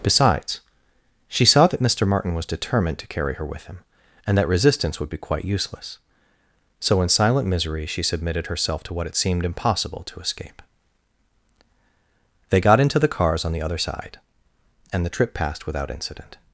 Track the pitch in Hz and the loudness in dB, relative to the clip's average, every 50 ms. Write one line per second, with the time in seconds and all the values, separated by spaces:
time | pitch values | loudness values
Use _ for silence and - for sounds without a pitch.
0 | - 101 - - - 117 78 - - - - - _ _ _ _ _ _ _ _ | 0 2 2 4 4 4 4 2 -4 -8 -12 -12 _ _ _ _ _ _ _ _
1 | _ _ _ _ _ _ - - 123 - - 143 160 - - - - 117 - - | _ _ _ _ _ _ 0 2 4 6 8 8 6 6 6 2 0 0 2 2
2 | 107 98 98 95 - 90 85 82 80 - - - - - - 117 87 82 76 - | 2 2 2 2 0 0 -2 -2 -4 -4 -6 -6 -4 -2 0 0 0 0 -2 -6
3 | - - - 85 73 69 67 - 78 71 71 - - - 92 - _ _ _ _ | -10 -8 -4 -2 -2 -2 -2 -4 -6 -8 -8 -12 -12 -14 -16 -16 _ _ _ _
4 | _ _ _ _ _ - 101 101 92 76 92 87 113 143 135 - - 80 78 - | _ _ _ _ _ 2 2 2 4 4 2 6 6 4 4 4 -2 -4 -2 -4
5 | 76 76 - - - - 80 - - 92 101 95 - - - - - - - _ | -6 -8 -8 -12 -4 -4 -4 -4 -2 -4 -4 -4 -4 -8 -10 -16 -16 -18 -18 _
6 | _ _ _ _ _ _ _ _ _ _ _ _ _ _ _ _ - - 104 92 | _ _ _ _ _ _ _ _ _ _ _ _ _ _ _ _ 0 2 2 2
7 | 90 87 - - 107 110 127 139 - 95 92 85 82 82 78 78 78 78 - - | 4 2 2 4 4 4 2 2 0 0 0 0 -2 -2 -4 -6 -6 -6 -6 -4
8 | 82 - - 80 80 85 82 85 82 - 85 - - - 80 76 - - 87 85 | -4 -4 -4 -2 -4 -2 -4 -4 -4 -4 -6 -4 -4 -4 -4 -6 -6 -8 -6 -6
9 | 85 82 - - - 95 90 87 87 87 85 - - 120 98 - - - - 85 | -6 -4 -4 -2 0 0 0 0 0 -2 -4 0 0 0 0 0 -4 -6 -8 -10
10 | 87 - - - 87 - - - - - - - - _ _ _ _ _ _ _ | -12 -12 -14 -10 -8 -8 -8 -8 -14 -16 -16 -20 -20 _ _ _ _ _ _ _
11 | _ _ _ _ _ _ _ _ _ _ _ _ _ _ _ _ _ _ _ _ | _ _ _ _ _ _ _ _ _ _ _ _ _ _ _ _ _ _ _ _
12 | _ _ _ _ _ _ _ _ _ _ - 95 90 104 107 120 139 143 - - | _ _ _ _ _ _ _ _ _ _ 2 4 8 6 6 8 6 2 4 2
13 | - 147 - - 90 80 82 80 - 82 82 82 78 80 85 82 - - - - | 0 0 2 2 2 2 2 0 -2 -4 -4 -2 -2 -4 -4 -4 -6 -6 -8 -8
14 | - - - - _ _ _ _ _ _ _ _ _ _ _ _ _ _ - 92 | -10 -14 -20 -20 _ _ _ _ _ _ _ _ _ _ _ _ _ _ -4 -2
15 | 87 85 - - 123 - _ - 85 73 73 - - - 73 73 69 - - 76 | -2 -2 0 -2 -2 -2 _ -4 -4 -4 -4 -8 -10 -8 -6 -6 -6 -6 -8 -10
16 | - - - - - - - _ _ _ | -10 -12 -12 -14 -16 -20 -20 _ _ _